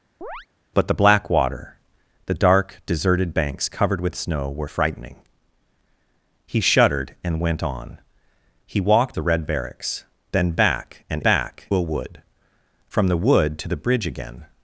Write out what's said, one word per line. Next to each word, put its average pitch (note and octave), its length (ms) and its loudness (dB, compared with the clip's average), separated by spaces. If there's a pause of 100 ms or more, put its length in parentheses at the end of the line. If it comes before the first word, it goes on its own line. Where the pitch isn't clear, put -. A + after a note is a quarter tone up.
(760)
But F#2+ 140 2
the E2 120 -2
black G2+ 300 4
water, C2+ 460 -2 (500)
the F2+ 80 -2
dark, F#2+ 500 2
deserted F2+ 480 0
banks - 360 -4
covered F#2+ 320 -2
with F2 160 -4
snow C#2+ 340 -4
were D2 160 -6
frightening. D#2 540 -4 (1300)
He A2+ 160 -2
shuddered E2 520 2 (100)
and E2 180 -2
went E2 200 0
on. B1 380 -8 (680)
He - 140 -4
walked G#2+ 380 2
the D#2+ 100 -4
Red E2 240 0
Barracks, - 580 -6 (260)
then F2+ 220 0
back E2 580 -2
and D2+ 120 -4
back D2 540 -2
a F#2 80 2
wood, D#2 400 -6 (640)
from G2 220 0
the F2 80 4
wood E2+ 440 2
to - 100 -10
the E2+ 80 -2
bridge A#2 280 -2
again. B1 400 -8 (180)